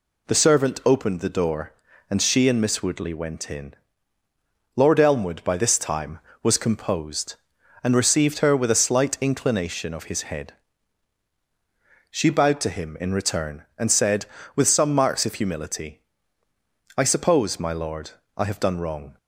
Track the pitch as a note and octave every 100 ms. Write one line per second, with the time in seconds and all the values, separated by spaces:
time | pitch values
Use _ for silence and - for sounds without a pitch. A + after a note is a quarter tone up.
0 | _ _ - D3 E3 D3 C3 - A#2+ C3+
1 | G#2+ F2+ F#2 F#2 E2+ D#2 D#2 _ _ -
2 | _ G2 - C3 B2+ A#2+ G#2+ - F#2 F2
3 | E2+ D#2+ D#2+ D#2+ - D2 C#2+ _ _ _
4 | _ _ _ _ _ _ _ - C#3+ D3+
5 | D3+ C#3 F#2 D#2+ - F2+ A#2 - - D#2
6 | D2 E2 _ _ A#2 G#2+ A#2+ G#2 - F2+
7 | D2+ D2+ - - _ _ _ - B2 B2
8 | A#2 D#3 D3 D3 D3+ C#3 B2 A2 - B2
9 | C#3 - C3+ C3 C3+ G#2+ F2 - E2 D#2+
10 | - F#2 - D2+ C#2 _ _ _ _ _
11 | _ _ _ _ _ _ _ _ _ _
12 | _ - D#3+ D3+ C#3+ C#3+ G#2 F#2 D#2+ D#2
13 | F2+ F#2+ - F2 D#2 D2 _ - A2 -
14 | G#2+ G#2 - - - - C3+ - D3 C#3+
15 | C3 - A2+ - G2 D#2+ D#2 - D#2 -
16 | _ _ _ _ _ _ _ _ _ -
17 | C3+ D#3 - E3 G2 - E2+ E2 D#2+ D#2
18 | D2+ - _ - G2+ F2 G2 F2+ E2+ D2+
19 | C#2+ -